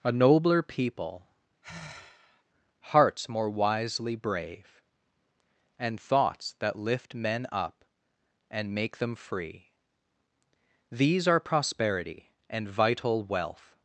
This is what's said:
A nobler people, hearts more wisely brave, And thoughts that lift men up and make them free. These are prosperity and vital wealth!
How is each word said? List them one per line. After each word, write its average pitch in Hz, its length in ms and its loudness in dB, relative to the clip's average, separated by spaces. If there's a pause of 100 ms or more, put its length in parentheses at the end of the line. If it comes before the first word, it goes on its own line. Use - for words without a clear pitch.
A 123 80 2
nobler 156 520 6
people, 92 640 -6 (1500)
hearts - 500 2
more 110 220 -2
wisely 110 640 -2
brave, 92 680 -8 (960)
And 113 220 -4
thoughts - 580 0
that 104 180 -2
lift 113 380 -4
men 113 380 -4
up 90 320 -6 (680)
and 107 240 -6
make 107 240 -4
them 120 160 -4
free. 90 520 -10 (1200)
These 160 380 2
are 170 140 4
prosperity 101 880 -2 (200)
and 110 200 -6
vital 113 540 2
wealth! 90 500 -6 (100)